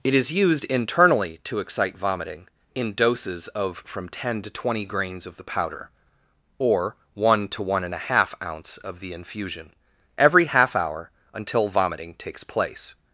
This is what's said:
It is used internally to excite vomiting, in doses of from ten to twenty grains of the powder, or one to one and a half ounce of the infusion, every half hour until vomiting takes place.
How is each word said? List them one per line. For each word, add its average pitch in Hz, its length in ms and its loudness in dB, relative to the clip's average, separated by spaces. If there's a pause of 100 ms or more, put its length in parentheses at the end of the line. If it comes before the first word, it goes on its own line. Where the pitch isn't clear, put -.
It 135 120 2
is 127 160 2
used 170 340 2
internally 120 760 4
to 110 160 -4
excite 98 360 -2
vomiting, 90 520 -4 (260)
in 117 200 -4
doses 110 560 0
of 95 360 -4
from 92 240 -10
ten 113 320 -6
to 101 80 -10
twenty 113 340 -4
grains 95 440 -6
of 90 100 -16
the - 60 -16
powder, - 480 -6 (680)
or 107 380 2 (180)
one 104 360 2
to - 120 -8
one 95 220 0
and 87 100 -6
a 85 60 -8
half 117 420 2
ounce 82 360 -10
of 92 220 -12
the 90 140 -10
infusion, 87 580 -10 (460)
every 165 280 6
half 131 300 4
hour 82 380 -2 (220)
until 110 340 0
vomiting 85 460 0
takes - 300 -12
place. - 520 -4 (180)